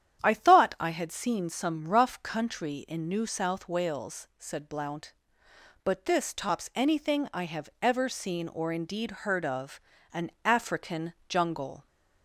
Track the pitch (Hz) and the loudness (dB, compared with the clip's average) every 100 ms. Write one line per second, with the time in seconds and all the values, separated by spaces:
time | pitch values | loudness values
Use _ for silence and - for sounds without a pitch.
0 | _ _ 208 214 - 359 226 - 165 165 | _ _ 0 4 10 10 8 0 -4 -4
1 | 170 - 247 226 170 - 180 160 156 214 | -6 -4 -2 -2 -2 -4 -4 -4 2 4
2 | 254 - - 226 226 - 156 143 - 165 | 4 0 -6 -4 -4 -4 -6 -6 -6 -6
3 | 160 202 220 - 185 190 - 175 175 139 | -2 -2 -2 -2 -2 -2 -4 -2 0 -2
4 | 104 - - _ - 156 147 147 147 147 | -6 -12 -18 _ -8 -8 -6 -6 -4 -6
5 | - _ _ _ _ - - _ - 190 | -12 _ _ _ _ -20 -20 _ -2 0
6 | - 339 - - 202 165 - - 277 302 | 2 0 0 -6 -2 -2 -4 0 2 2
7 | - 294 285 175 175 160 151 _ 233 247 | 2 0 -2 -4 -4 -6 -10 _ 2 2
8 | 262 - 196 170 165 - 165 165 165 208 | -2 -4 -4 -4 -4 -4 -4 -2 -4 -6
9 | 226 202 208 185 156 131 139 - _ _ | -6 -6 -2 -2 0 -4 -6 -16 _ _
10 | _ 170 170 _ - 233 - - - 160 | _ -6 -6 _ 2 2 2 -6 -4 -6
11 | 165 - _ 180 170 156 135 - _ _ | -6 -10 _ 0 2 -2 -8 -12 _ _
12 | _ _ | _ _